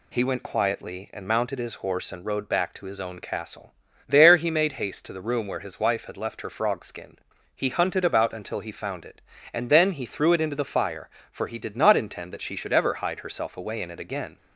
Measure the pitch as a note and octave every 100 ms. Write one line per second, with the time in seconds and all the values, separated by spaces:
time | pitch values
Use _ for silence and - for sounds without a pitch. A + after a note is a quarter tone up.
0 | _ A#2+ B2+ B2+ - A2+ G2 G2 F#2 F#2
1 | G2+ - G2 A2+ A#2+ - A#2+ - F#2+ F#2
2 | - F2+ G2 G#2 G#2 G2 F2 - G2 G2
3 | F#2 F2+ - F2 E2 - - _ _ _
4 | - C#3 D#3+ F3 E3 D#3+ D#3 - G2+ -
5 | - F#2+ G2+ B2 G2+ F2 G2+ - A2 A#2
6 | - G2+ A2 - F#2+ - G#2+ F#2 - E2
7 | E2+ - _ _ _ _ C3 - F3+ F#3
8 | F3 A#2+ A2+ A2 G2+ G#2+ G#2 - G#2 F#2
9 | - - _ - - - A#2+ D3+ F#3+ D3
10 | B2 - D#3 E3+ D#3+ C#3+ C#3+ C3 F#2+ D#2+
11 | - - - - G2 A2+ A2 G#2 E3+ F#3
12 | G#2+ - F2 F#2 - G2 G2+ C3 E3+ -
13 | F2 E2 - - E2+ - F#2+ A2+ F2 E2+
14 | F2 C#3 F#2 D#2 _